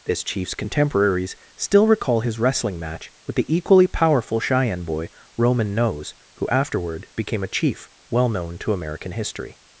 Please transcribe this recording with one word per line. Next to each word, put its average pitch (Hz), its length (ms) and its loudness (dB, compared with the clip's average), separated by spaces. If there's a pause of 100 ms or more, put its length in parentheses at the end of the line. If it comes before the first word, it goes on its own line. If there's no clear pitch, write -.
This - 180 -2
chief's - 320 -6
contemporaries 101 800 0 (200)
still 202 320 2
recall 135 340 2
his 113 180 -4
wrestling 110 400 -2
match 80 320 -10 (160)
with - 80 -6
the - 180 2
equally 185 340 6
powerful 156 520 2
Cheyenne 123 440 0
boy, 82 260 -2 (280)
Roman 117 380 2
Nose, 101 400 -2 (200)
who - 140 -2
afterward 90 680 -2
became 104 280 -2
a 95 40 -4
chief - 420 -2 (200)
well 123 180 2
known 87 320 -4
to 110 140 0
American 82 380 -6
history. - 460 -6 (240)